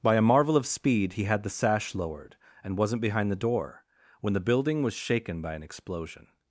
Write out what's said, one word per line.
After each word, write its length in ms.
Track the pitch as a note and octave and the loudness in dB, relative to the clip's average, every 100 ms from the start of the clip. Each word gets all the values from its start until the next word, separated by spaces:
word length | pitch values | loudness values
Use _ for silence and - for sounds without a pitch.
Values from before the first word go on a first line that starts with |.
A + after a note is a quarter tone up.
By 120 | A2+ | 4
a 60 | A2 | 4
marvel 360 | A2 C3+ D3 D3+ | 6 6 4 2
of 80 | |
speed 480 | B2+ - C#3 A2+ F#2+ | 0 -2 0 2 0
he 120 | G#2+ | -2
had 180 | G2+ G#2+ | -2 -2
the 60 | G#2 | -2
sash 440 | - A2+ G#2+ - | -2 0 0 -2
lowered, 420 | F#2+ E2+ D2+ C#2+ _ _ - | -6 -6 -8 -16 _ _ -14
and 140 | G2+ F#2+ | -8 0
wasn't 240 | G#2+ A#2 | 0 0
behind 300 | A2 G#2+ G2+ | 0 0 -2
the 40 | |
door, 500 | F#2+ A2+ A#2+ C#2+ - _ _ _ _ | -2 0 -2 -4 -12 _ _ _ _
when 140 | G#2 | -2
the 60 | G2 | 0
building 420 | G2 B2 C#3+ D#3 | 2 2 2 0
was 120 | B2+ | -2
shaken 480 | - - A#2 - E2 | -4 -2 -2 0 -6
by 120 | D#2+ | -6
an 80 | D#2 | -8
explosion. 640 | D#2 - - F2 E2 - - _ _ | -10 -16 -8 -6 -8 -12 -20 _ _